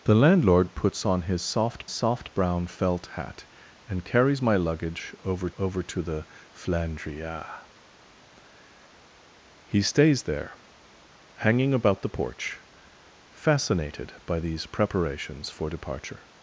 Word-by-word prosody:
The 105 - +6
landlord 110 - +7
puts - - -1
on 90 -1 +2
his 90 0 -2
soft 115 +4 -1
soft 120 +1 -1
brown 90 -2 +1
felt 90 -1 -1
hat - - -10 0.4
and 90 -1 -4
carries 130 +6 +4
my 115 -5 +4
luggage 85 -1 -3
over 90 -2 -2
over 95 -1 -2
to 90 +1 -5
the 80 -1 -5 0.3
"Flandria." 80 -2 -5 2.0
He 100 - +2
stays 145 +3 +5
there, - - -5 0.8
hanging 130 +5 +3
about 105 -6 +3
the - - -2
porch, - - -5 0.7
fascinated 95 - 0
by 85 -1 -2
these 80 -1 -4
preparations 100 -5 -2
for 80 - -5
departure. 85 - -9
90 Hz, 115 wpm, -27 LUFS, 85-115 Hz, 2.0 s, landlord